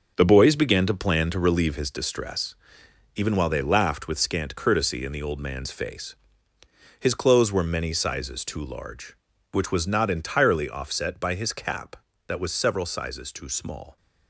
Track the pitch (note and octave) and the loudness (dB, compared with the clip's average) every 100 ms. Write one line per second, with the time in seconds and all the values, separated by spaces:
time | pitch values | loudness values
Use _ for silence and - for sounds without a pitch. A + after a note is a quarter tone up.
0 | _ - F#2 G#2 C3 D3 C#3+ F#2+ F#2 F#2+ | _ 2 8 10 8 6 2 4 2 0
1 | G2+ D#2+ E2 F#2 F2 F2 E2 C#2+ C#2 - | 0 0 0 2 2 2 0 -2 -8 -6
2 | - - B1 - - - _ - - _ | -8 -8 -8 -8 -8 -12 _ -20 -20 _
3 | _ - G#2 G2+ E2 D#2 C2+ G2+ F2+ D2 | _ -2 0 2 2 0 2 2 2 -2
4 | - D#2+ - E2+ D2+ - - F2 C#2+ B1 | -6 -4 -2 -2 -6 -2 2 2 0 -4
5 | C2+ D2 D2 D2 C#2+ C2 C2+ - A#1 - | -8 -6 -6 -6 -6 -8 -10 -8 -8 -8
6 | - - _ _ _ _ _ _ - _ | -16 -18 _ _ _ _ _ _ -20 _
7 | C3 A#2+ C3 B2 A2+ G2 E2 E2 E2 D#2 | -2 2 6 6 6 2 0 0 -2 -2
8 | D2+ C2+ C2 C2 - D#2 D2 - - - | -4 -4 -8 -10 -8 -8 -8 -10 -12 -14
9 | - _ _ _ _ G2 F#2+ F2+ F2 G#2+ | -18 _ _ _ _ -4 0 -2 0 0
10 | G#2+ E2+ - C#3+ C3+ E2 C#2+ B1 D2 - | 0 -2 -2 2 4 4 -2 -8 -8 -4
11 | E2 - F2+ F2+ F2+ - - - - - | -6 -4 -4 -4 -6 -6 -8 -8 -10 -20
12 | _ _ - F2+ F2+ - A#2+ G2 F2 - | _ _ -10 -6 -4 0 -2 -2 -6 -6
13 | B1+ C2 B1 - C#2 - - C#2+ - _ | -8 -10 -12 -12 -8 -8 -8 -12 -14 _
14 | _ _ | _ _